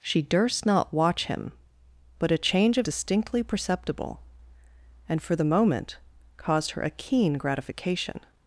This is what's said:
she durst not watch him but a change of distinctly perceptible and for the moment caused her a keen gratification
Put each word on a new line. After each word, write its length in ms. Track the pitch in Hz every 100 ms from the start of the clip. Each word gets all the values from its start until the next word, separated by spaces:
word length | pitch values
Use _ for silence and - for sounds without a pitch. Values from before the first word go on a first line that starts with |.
she 220 | - 175
durst 420 | 147 180 240 -
not 260 | 214 190 -
watch 360 | 151 165 - -
him 240 | - - - _ _ - _ _ -
but 140 | 165
a 60 | 165
change 420 | - 185 220 240
of 80 |
distinctly 600 | 214 - - 196 214 240
perceptible 800 | 226 202 - 180 - 147 - - - - - - - - - - -
and 160 | 160
for 140 | - 165
the 80 |
moment 520 | 151 175 226 123 - - - - -
caused 360 | - - 156 -
her 100 | -
a 80 | 151
keen 480 | - - 262 185 143
gratification 840 | 139 139 - - 180 180 - - - _